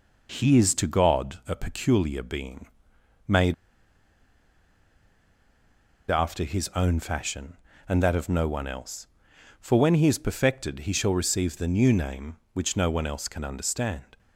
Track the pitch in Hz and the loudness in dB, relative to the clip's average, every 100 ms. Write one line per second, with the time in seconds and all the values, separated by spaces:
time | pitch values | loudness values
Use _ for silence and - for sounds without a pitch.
0 | _ _ - - 131 135 98 - 90 95 | _ _ -16 -2 6 6 6 2 0 4
1 | 87 67 65 - - - - - - 117 | 4 4 -2 -12 -10 -6 -6 -4 2 2
2 | 80 67 62 69 65 65 - _ _ _ | 2 -4 -6 -8 -8 -14 -20 _ _ _
3 | _ _ - 98 90 82 _ _ _ _ | _ _ 0 4 4 0 _ _ _ _
4 | _ _ _ _ _ _ _ _ _ _ | _ _ _ _ _ _ _ _ _ _
5 | _ _ _ _ _ _ _ _ _ _ | _ _ _ _ _ _ _ _ _ _
6 | - 82 85 - 80 90 82 90 90 85 | -2 0 0 -2 -4 -4 -2 0 2 2
7 | - 76 - - 69 - _ _ - 92 | -2 -6 -6 -10 -14 -20 _ _ -2 2
8 | 90 87 80 85 80 73 67 65 - - | 2 0 0 0 0 -4 -8 -10 -12 -18
9 | - _ _ _ - _ - 120 151 170 | -18 _ _ _ -20 _ 0 2 4 4
10 | 156 117 98 - 131 131 - 69 78 92 | 4 2 -4 0 0 0 -8 -6 -4 -2
11 | 107 90 85 98 90 - 85 92 127 104 | 0 0 0 -2 -2 -2 -2 2 4 4
12 | 69 67 73 80 _ 92 87 104 87 82 | 0 -8 -14 -16 _ -6 -4 0 0 0
13 | 76 73 - - 71 67 - - 120 76 | -4 -6 -10 -10 -10 -6 -6 -4 -4 -6
14 | - _ _ | -12 _ _